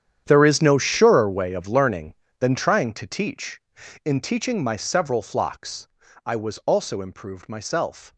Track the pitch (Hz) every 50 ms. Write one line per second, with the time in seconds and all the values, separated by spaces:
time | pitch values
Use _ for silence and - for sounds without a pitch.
0 | _ _ _ _ _ - 151 143 147 151 143 - 160 147 143 135 - - - -
1 | 220 233 202 135 110 101 95 95 92 90 92 90 87 98 110 135 139 127 101 82
2 | 76 80 - _ _ _ _ _ 127 127 131 - - 170 196 214 143 117 107 -
3 | - - - - 202 - - - - - - _ _ _ _ - - - - -
4 | _ 156 139 135 - - 233 233 - 254 240 208 139 117 110 101 - - - 180
5 | 180 139 123 113 101 - - 120 95 71 - _ - - - - - _ _ _
6 | _ _ _ - _ 117 117 110 107 110 101 - _ - 175 208 - - - 98
7 | 95 95 92 - - 98 95 90 - - 110 107 104 - - 170 143 78 - -
8 | - - _